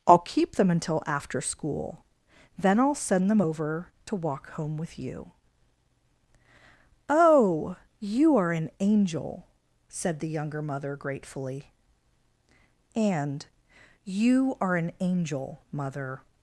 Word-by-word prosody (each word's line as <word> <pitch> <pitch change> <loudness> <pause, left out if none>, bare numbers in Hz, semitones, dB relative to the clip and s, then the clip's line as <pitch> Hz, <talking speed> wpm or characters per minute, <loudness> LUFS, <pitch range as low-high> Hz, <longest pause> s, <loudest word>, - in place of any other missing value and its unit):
I'll 175 0 +11
keep 315 - -1
them 205 -6 +4
until 165 -2 0
after 145 0 -3
school, - - -5 0.5
then 195 +3 +4
I'll 280 +3 +4
send 195 -8 +1
them 215 -1 +5
over 160 -1 -2
to - - -5
walk 160 -8 -5
home 155 -1 -6
with 165 +2 -9
you." - - -11 1.8
"Oh, 275 - +6 0.2
you 260 +8 +4
are 170 -5 +2
an 160 -2 -4
angel!" 195 -6 0 0.4
said 170 -6 -4
the 165 - -4
younger 150 -1 -5
mother, 140 -1 -6
gratefully. 135 -2 -9 1.2
And 155 -10 -1 0.6
"You 250 +7 +2
are 180 -2 +2
an 170 0 -3
angel, 165 -6 -3
Mother!" 135 -2 -7
170 Hz, 115 wpm, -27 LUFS, 150-205 Hz, 1.8 s, I'll